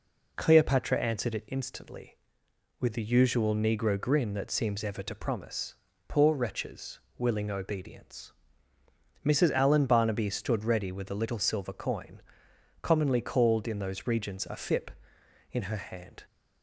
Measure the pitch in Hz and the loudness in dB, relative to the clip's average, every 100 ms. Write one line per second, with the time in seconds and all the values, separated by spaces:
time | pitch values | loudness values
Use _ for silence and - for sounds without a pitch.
0 | _ _ _ - - 160 156 135 - 127 | _ _ _ -4 8 8 8 2 2 0
1 | 120 110 120 110 - 135 - - - 107 | 0 -2 -2 -4 -4 -6 -6 -12 -12 -14
2 | - _ _ _ _ _ _ _ 123 110 | -14 _ _ _ _ _ _ _ -4 -2
3 | 107 123 127 123 107 107 110 110 110 101 | 2 6 6 4 2 2 2 2 2 0
4 | 120 147 113 101 - - 113 101 107 101 | 2 0 0 -4 -4 -2 -2 -2 -4 -6
5 | - 104 - 117 - - - - _ _ | -8 -6 -4 -4 -6 -10 -10 -14 _ _
6 | _ 147 151 147 117 - - - - - | _ 4 4 4 -2 -4 -10 -12 -14 -16
7 | _ - 120 107 104 98 92 101 90 95 | _ -2 0 0 -2 -4 -4 -6 -8 -16
8 | - - - _ _ _ _ _ _ _ | -18 -18 -18 _ _ _ _ _ _ _
9 | _ _ 147 147 165 131 135 151 135 117 | _ _ 0 2 2 4 4 4 4 4
10 | 113 107 104 - - 110 110 113 95 95 | 4 0 -2 -4 -2 0 2 0 -2 -6
11 | 98 104 113 113 - 104 95 - 135 101 | -6 -4 -4 -2 -2 -2 -6 -6 -4 -4
12 | - 101 - - _ _ _ _ - 156 | -8 -18 -20 -20 _ _ _ _ 0 2
13 | 147 127 - 131 117 113 110 101 98 95 | 4 0 0 2 4 2 -2 -4 -4 -4
14 | - 117 104 95 - 107 - 147 - - | -2 -2 -4 -8 -10 -10 -2 -2 -2 -18
15 | - _ _ _ _ 123 95 104 - 90 | -20 _ _ _ _ -6 -4 -6 -6 -12
16 | 87 - - _ _ _ | -14 -20 -20 _ _ _